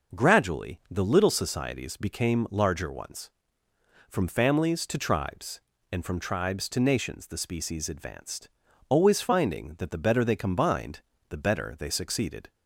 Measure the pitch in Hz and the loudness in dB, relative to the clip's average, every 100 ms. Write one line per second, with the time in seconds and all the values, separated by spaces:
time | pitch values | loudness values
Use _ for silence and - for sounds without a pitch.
0 | _ 87 139 214 95 67 52 - _ 92 | _ 2 6 6 4 -6 -8 -14 _ 0
1 | 95 160 202 - 87 - 65 64 65 - | 4 6 6 2 -4 -4 -6 -8 -10 -6
2 | - - 117 117 117 98 101 87 80 65 | -6 0 0 0 -2 2 2 2 -6 -8
3 | 50 - - _ _ _ _ _ _ _ | -12 -14 -18 _ _ _ _ _ _ _
4 | _ - 90 - 123 147 160 170 - 156 | _ -2 0 2 4 4 2 -2 -4 -6
5 | - 85 69 - - - _ _ _ 92 | 0 -2 -2 -10 -14 -14 _ _ _ -6
6 | 87 90 - 95 92 98 - 127 131 135 | -4 -6 -4 -4 -2 -4 -4 0 2 2
7 | - - - - - 85 - 82 78 78 | -2 -10 -12 -10 -8 -8 -6 -6 -6 -8
8 | 58 50 - - - _ _ _ _ 147 | -12 -14 -12 -14 -14 _ _ _ _ 6
9 | 196 196 - 185 127 55 64 85 87 82 | 6 4 2 2 2 -2 -8 -8 -6 0
10 | 107 120 117 107 98 90 165 82 57 76 | 2 4 2 0 0 2 2 0 -6 -14
11 | _ _ _ 76 101 107 52 - 73 - | _ _ _ -4 0 0 -4 -8 -6 -4
12 | 90 - 95 55 - _ | -4 -4 -4 -6 -16 _